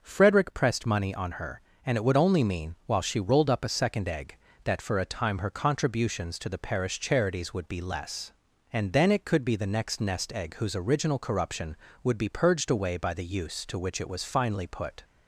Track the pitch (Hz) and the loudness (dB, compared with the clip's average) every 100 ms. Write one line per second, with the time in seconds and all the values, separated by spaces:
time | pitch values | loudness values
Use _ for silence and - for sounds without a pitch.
0 | - - 202 202 185 - 131 - 117 104 | -16 6 8 8 2 0 0 2 0 2
1 | 98 98 87 - 80 - _ _ 139 117 | 2 -2 -6 -6 -10 -10 _ _ -2 0
2 | 117 135 180 185 107 87 80 85 - 104 | 4 4 6 4 4 0 -6 -10 -2 0
3 | - 123 95 139 143 120 127 - 123 - | 0 -2 4 4 4 2 0 -2 -2 0
4 | 92 76 69 - _ _ - 95 - 101 | -2 -4 -8 -18 _ _ -4 -4 0 -2
5 | 92 - 113 98 98 - 147 139 139 113 | 0 -2 -2 0 -4 -2 0 0 -2 0
6 | 117 - 85 - - 90 - 101 92 - | -2 -2 -8 -8 -8 -8 -4 -2 -2 -4
7 | - 139 98 90 87 95 85 90 90 78 | 0 2 2 -2 -4 -6 -6 -6 -4 -6
8 | 73 - - _ _ _ _ 117 98 127 | -8 -10 -12 _ _ _ _ -4 2 4
9 | 185 208 - 160 123 104 101 107 - - | 4 2 2 0 2 0 0 -2 -2 -4
10 | 101 90 - 110 80 - 107 98 90 143 | -2 -2 -4 -6 -8 -4 -4 -2 0 0
11 | 160 139 - 98 82 - 82 78 - - | 0 -2 -2 -2 -2 -4 -8 -10 -18 -4
12 | 127 113 110 - 170 170 - 117 95 87 | -2 0 -2 2 4 4 0 0 0 -2
13 | 90 85 87 98 78 - - 98 90 - | -2 -4 -4 -4 -4 -8 -8 -4 -4 -4
14 | - 90 - 139 123 98 87 - 82 - | -6 -6 -2 0 0 -2 -6 -6 -8 -10
15 | - _ | -20 _